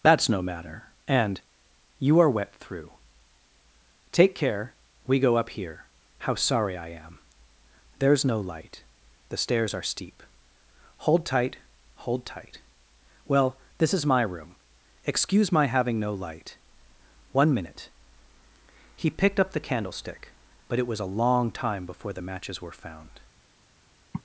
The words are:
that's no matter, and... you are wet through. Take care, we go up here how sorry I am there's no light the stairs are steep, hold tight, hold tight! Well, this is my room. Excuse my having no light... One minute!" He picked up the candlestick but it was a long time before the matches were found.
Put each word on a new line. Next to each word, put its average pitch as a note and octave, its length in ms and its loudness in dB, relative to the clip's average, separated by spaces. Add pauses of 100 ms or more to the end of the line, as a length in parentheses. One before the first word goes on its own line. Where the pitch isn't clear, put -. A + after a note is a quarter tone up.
that's D#3 260 6
no G2 120 0
matter, F2 520 -10 (140)
and... A2 340 2 (580)
you D3 200 4
are E3 100 8
wet G#2+ 260 -2
through. E2 380 -12 (1160)
Take F3+ 240 6
care, A2+ 380 -4 (320)
we C3 140 2
go B2 180 4
up A#2 120 -2
here E2+ 380 -10 (380)
how B2 100 0
sorry G#2+ 420 -2
I E2 120 -10
am E2 280 -16 (800)
there's C#3 260 4
no A#2 160 0
light F2 440 -10 (460)
the - 80 -8
stairs A2+ 360 0
are F#2 100 -6
steep, - 400 -10 (760)
hold D#3+ 280 2
tight, B2+ 320 0 (380)
hold B2 300 -4
tight! - 360 -16 (680)
Well, C3+ 280 2 (220)
this D#3+ 160 2
is D3+ 140 0
my B2+ 160 6
room. F2 320 -6 (500)
Excuse F#3+ 480 2
my D3+ 140 4
having A#2+ 320 0
no G#2 160 -2
light... E2+ 420 -10 (760)
One D3 200 4
minute!" - 380 -4 (1080)
He D#3+ 140 0
picked G3 280 0
up F#3+ 120 2
the - 100 -4
candlestick - 720 -8 (340)
but B2 120 0
it B2 80 -2
was A2+ 120 -4
a F#2+ 160 -4
long A#2+ 360 2
time G2+ 340 -6
before F2+ 280 -10
the F2+ 80 -8
matches F#2 420 -10
were E2+ 120 -12
found. D#2+ 480 -18 (1040)